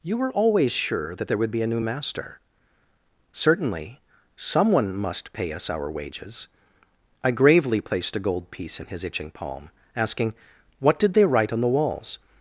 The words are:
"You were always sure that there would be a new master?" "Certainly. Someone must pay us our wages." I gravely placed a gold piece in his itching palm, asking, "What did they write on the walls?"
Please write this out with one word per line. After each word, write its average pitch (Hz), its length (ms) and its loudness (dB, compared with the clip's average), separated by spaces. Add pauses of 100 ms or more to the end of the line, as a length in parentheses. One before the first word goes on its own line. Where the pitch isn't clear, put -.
"You 190 140 -2
were 262 140 -2
always 208 400 4
sure 82 440 -4
that 101 120 -6
there 117 120 0
would 110 120 0
be 113 120 -2
a 113 40 0
new 113 140 0
master?" 117 600 -6 (960)
"Certainly. 127 680 0 (360)
Someone 151 600 2
must 95 380 -6
pay 87 200 -4
us - 180 -6
our 76 200 -4
wages." 73 580 -8 (720)
I 127 80 2
gravely 131 500 6
placed - 340 -4
a 101 120 -2
gold 90 240 -2
piece - 280 -8
in - 60 -10
his 87 180 -8
itching 80 280 -6
palm, 71 400 -10 (240)
asking, 113 400 -2 (460)
"What 143 180 4
did 202 160 2
they 208 100 8
write 117 260 4
on 117 100 -2
the 120 140 2
walls?" 139 440 -2 (220)